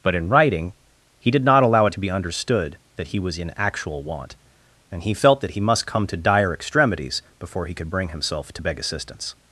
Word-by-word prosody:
But 95 -1 +2
in 85 0 -3
writing 115 - +4 0.5
he 120 - +1
did 145 -1 +2
not 135 0 +8
allow 115 -3 +6
it 105 - +1
to - - -9
be 100 -1 -3
understood 90 -3 -2 0.2
that - - -8
he 105 - -4
was 90 -3 -5
in 85 -1 -8
actual 75 -2 -3
want, 75 -4 -10 0.5
and 85 - -10
he 105 +2 -2
felt 140 +5 +5
that - - -5
he 100 - -7
must 115 +2 +2
come 110 -3 -2
to - - -6
dire 100 +1 +3
extremities 65 -3 0 0.2
before 90 -2 -7
he 90 - -9
could 80 -1 -10
bring 95 0 -3
himself 80 -2 -5
to - - -11
beg - - -4
assistance. - - -6
95 Hz, 220 wpm, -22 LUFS, 85-110 Hz, 0.5 s, not